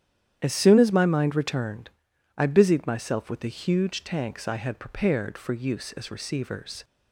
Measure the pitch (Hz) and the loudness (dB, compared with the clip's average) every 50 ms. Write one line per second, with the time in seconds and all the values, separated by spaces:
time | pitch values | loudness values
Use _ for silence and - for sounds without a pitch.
0 | _ _ _ _ _ _ _ _ - 135 - - - 190 208 233 240 220 190 185 | _ _ _ _ _ _ _ _ -6 -4 -4 4 8 8 8 8 8 6 4 2
1 | 180 175 165 147 147 147 143 151 143 - - 135 120 110 107 113 117 - _ _ | 4 4 2 2 0 0 0 -2 -4 -2 -4 -4 -4 -6 -8 -12 -16 -20 _ _
2 | _ _ _ _ _ _ _ - 143 143 143 196 202 185 175 143 - 127 117 113 | _ _ _ _ _ _ _ -2 -2 4 6 6 6 6 4 0 0 -4 -6 -6
3 | - - 123 110 - - 117 - - 117 - - - - 180 180 190 190 - - | -4 -4 -4 -4 -4 -8 -10 -8 -8 -10 -10 -6 -2 0 0 0 0 -2 -6 -10
4 | _ - 175 160 123 110 - - - 113 113 110 107 135 - _ - - - - | _ -6 -6 -6 -6 -6 -8 -8 -8 -6 -6 -6 -6 -8 -8 _ -14 -14 -6 -2
5 | 208 196 156 117 101 - - - - - 123 117 127 135 117 101 - - - - | 0 0 0 0 -4 -8 -12 -10 -6 -6 -6 -4 -4 -4 -4 -4 -8 -14 -14 -14
6 | 117 - 113 110 - - 156 139 123 - 107 95 92 - - - - _ _ _ | -12 -12 -12 -12 -8 -8 -6 -6 -6 -8 -10 -12 -12 -16 -16 -18 -18 _ _ _
7 | _ _ | _ _